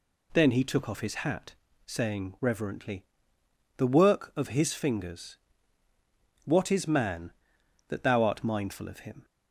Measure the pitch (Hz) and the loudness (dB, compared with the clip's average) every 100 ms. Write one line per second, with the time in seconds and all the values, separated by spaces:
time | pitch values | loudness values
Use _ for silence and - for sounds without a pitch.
0 | _ _ _ 165 151 120 135 147 - 101 | _ _ _ 4 4 4 0 -2 -4 -6
1 | 104 - 156 104 - - _ _ - - | -6 -6 -6 -8 -12 -20 _ _ -10 -4
2 | 110 104 92 95 127 107 104 - - 95 | -2 -4 -8 -2 -2 0 -4 -8 -10 -10
3 | _ _ _ _ _ _ _ - 127 139 | _ _ _ _ _ _ _ -2 4 8
4 | 196 - - - 127 117 160 - 156 110 | 6 4 -4 -6 -2 0 0 0 -2 -2
5 | 90 85 - - _ _ _ _ _ _ | -4 -12 -16 -20 _ _ _ _ _ _
6 | _ _ _ _ - 175 180 196 156 151 | _ _ _ _ 2 2 4 -2 2 0
7 | 107 82 87 _ _ _ _ _ _ - | 0 -4 -10 _ _ _ _ _ _ -2
8 | 131 120 110 - 113 107 98 - 92 92 | 2 4 2 0 -4 -2 -4 -8 -12 -12
9 | 107 - - _ _ | -14 -16 -20 _ _